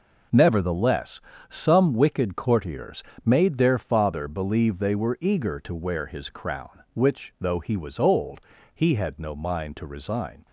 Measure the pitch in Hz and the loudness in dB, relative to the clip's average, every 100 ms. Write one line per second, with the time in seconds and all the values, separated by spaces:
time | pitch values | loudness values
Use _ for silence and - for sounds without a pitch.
0 | _ _ _ 120 170 107 87 87 120 90 | _ _ _ 6 6 4 0 0 0 0
1 | - - - - - - - 175 180 113 | -4 -16 -20 -20 -18 -4 4 6 6 4
2 | 151 - 110 - - 117 95 67 55 - | 2 2 -4 -2 2 2 2 -10 -12 -16
3 | - - - 131 190 127 127 127 - 113 | -18 -4 2 4 4 4 2 2 0 2
4 | 104 85 73 80 95 110 113 92 101 104 | 2 0 -6 -4 0 2 2 0 -2 0
5 | 113 123 180 202 110 73 - 85 90 82 | -2 -2 -2 0 -2 -6 -8 -6 -4 -4
6 | 71 73 69 - 87 69 65 - _ - | -6 -10 -12 -10 -8 -8 -10 -20 _ 0
7 | 135 131 - _ 90 87 - 104 73 - | 0 0 -18 _ -2 -2 -2 -4 -6 0
8 | 156 160 69 69 _ - _ _ 170 117 | 2 2 -4 -14 _ -20 _ _ 0 0
9 | 85 73 78 73 85 85 76 73 73 71 | -2 -6 -8 -6 -4 -4 -6 -10 -12 -12
10 | - 117 95 71 _ | -6 -6 -6 -12 _